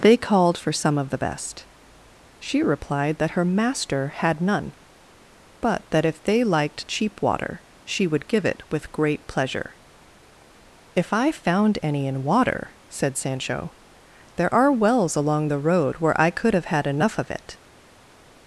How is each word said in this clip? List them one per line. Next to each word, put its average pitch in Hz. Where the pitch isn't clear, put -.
They 226
called 180
for -
some 151
of 135
the 127
best. -
She -
replied 143
that 156
her 180
master 180
had 165
none, 165
but -
that 156
if 160
they 233
liked 151
cheap -
water -
she -
would 151
give 214
it -
with -
great 151
pleasure. -
"If 175
I 254
found 202
any 143
in 135
water," 175
said 135
Sancho, 135
"there 175
are 269
wells 220
along 151
the 143
road 151
where 160
I 160
could 220
have 175
had 147
enough 151
of -
it. -